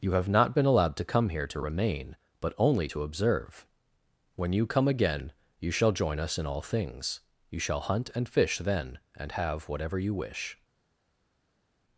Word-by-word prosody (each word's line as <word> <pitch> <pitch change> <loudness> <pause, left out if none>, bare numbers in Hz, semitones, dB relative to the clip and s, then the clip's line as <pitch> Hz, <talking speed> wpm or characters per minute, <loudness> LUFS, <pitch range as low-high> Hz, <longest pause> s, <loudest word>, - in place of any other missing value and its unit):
You 95 -1 0
have 90 0 +2
not 105 +8 +5
been 145 -2 +5
allowed 90 - +5
to - - -4
come 115 -2 +2
here 75 -5 -3
to 75 - -7
remain, 75 - -2 0.2
but - - -4
only - - +4
to 75 - -6
observe. 75 +1 -1 0.7
When 90 0 -2
you 110 +3 +3
come 135 +3 +3
again, 110 - +1 0.3
you 85 - -3
shall 110 +6 +5
join 80 -5 -1
us 80 +2 -2
in 80 - -3
all 70 0 -4
things. 80 - -3 0.3
You - - -8
shall - - -1
hunt 110 +6 -2
and 120 0 -2
fish - - +3
then, 85 -11 -3 0.2
and - - -9
have 80 -2 -4
whatever 80 +5 -4
you 100 +3 -1
wish. 95 - -6
90 Hz, 180 wpm, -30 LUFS, 75-110 Hz, 0.7 s, not